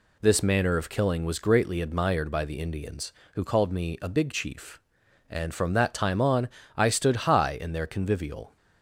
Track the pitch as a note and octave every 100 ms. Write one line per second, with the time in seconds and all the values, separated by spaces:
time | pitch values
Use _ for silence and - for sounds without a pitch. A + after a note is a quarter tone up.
0 | _ _ G#2+ G2+ G2 G2 F#2 E2+ - -
1 | G2+ E2+ E2 D#2+ G#2 A#2 - F2 D#2+ E2+
2 | F2+ F2 D2+ D#2 D2 C#2+ E2 D#2 - -
3 | - _ _ - F#2 A2+ G2+ F#2 E2+ -
4 | F#2 B2+ D3+ - - - - - _ _
5 | _ _ _ E2+ E2 - F2 G2+ A#2+ -
6 | G2 F#2+ C#3 B2+ B2 - - - A2+ -
7 | C3+ B2 - C3 C#2 D2 E2+ D#2+ D#2+ G2+
8 | F#2 G2 E2 B1+ - _ _ _